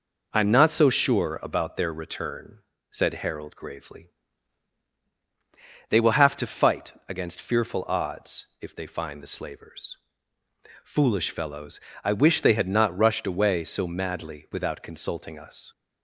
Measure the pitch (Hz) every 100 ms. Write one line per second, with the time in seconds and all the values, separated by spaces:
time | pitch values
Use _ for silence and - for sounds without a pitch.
0 | _ _ _ 110 104 120 156 - 147 -
1 | - 110 82 78 80 87 82 - 85 80
2 | 80 - 80 71 - 104 _ _ _ -
3 | 87 80 92 78 76 - 76 71 - 82
4 | 87 _ _ _ _ _ _ _ _ _
5 | _ _ _ _ _ _ - - _ 113
6 | 113 110 139 - 113 - 131 95 - -
7 | - 90 90 - - 120 113 95 - 90
8 | 76 73 - - - _ - - 80 -
9 | 80 73 73 - 78 71 - - - -
10 | _ _ _ _ _ _ - - - -
11 | 139 98 - - 80 73 76 - - -
12 | 101 104 151 - 123 113 92 101 107 92
13 | 110 - 101 90 104 90 80 - 90 87
14 | 92 87 80 76 _ 92 85 78 - 82
15 | - 85 - 78 78 - - _ _ _